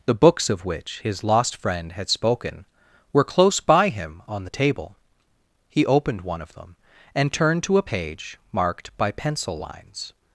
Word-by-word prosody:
The 125 - +2
books 165 +7 +6
of 100 -3 -3
which 85 -3 -7
his 105 -4 -5
lost 110 +3 +3
friend 85 -2 -5
had 95 +1 -10
spoken 115 +5 -1 0.5
were 140 0 +6
close 185 +6 +4
by 175 +6 +6
him 85 - -10
on 100 -3 -8
the 90 - -13
table. 135 -7 -1 0.7
He 150 - +2
opened 130 -7 +1
one 85 -3 -7
of - - -16
them, 85 0 -20 0.4
and 140 +1 +1
turned 165 +1 +2
to 195 0 +4
a 195 - -1
page 80 -3 -7
marked 90 -1 -3
by 105 -2 0
pencil 150 - -5
lines. - - -12
110 Hz, 175 wpm, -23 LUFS, 90-150 Hz, 0.7 s, books